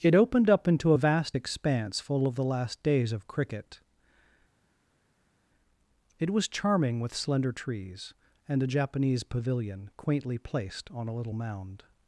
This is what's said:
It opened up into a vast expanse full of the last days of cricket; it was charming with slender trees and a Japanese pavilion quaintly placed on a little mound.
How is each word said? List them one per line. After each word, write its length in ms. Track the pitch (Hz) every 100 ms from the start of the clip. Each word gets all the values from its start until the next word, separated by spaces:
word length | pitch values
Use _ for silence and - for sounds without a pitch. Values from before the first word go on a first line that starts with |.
It 140 | 170
opened 340 | 175 240 247 214
up 180 | 196 -
into 260 | 165 165
a 60 | 147
vast 400 | 151 160 151
expanse 640 | 127 - - 156 127 107 -
full 260 | - 139 135
of 80 |
the 100 | 123
last 380 | 131 127 123 -
days 300 | 156 139 117
of 140 | 113 -
cricket; 540 | - 139 104 - - _ _ _ _ _ _ _ _ _ _ _ _ _ _ _ _ _ _ _ _ _ _ _ _
it 100 | 165
was 180 | 208 -
charming 520 | - 202 196 131 117
with 160 | 117
slender 360 | - - 139 131
trees 640 | 123 - 110 95 92 - _ _ _ -
and 140 | 135
a 60 | 131
Japanese 560 | 139 139 139 135 127
pavilion 680 | - 120 117 123 107 95 101 -
quaintly 400 | - 147 123 117
placed 540 | - 139 95 - -
on 160 | 127 113
a 80 |
little 200 | 117 113
mound. 520 | 110 117 101 95 95 _ _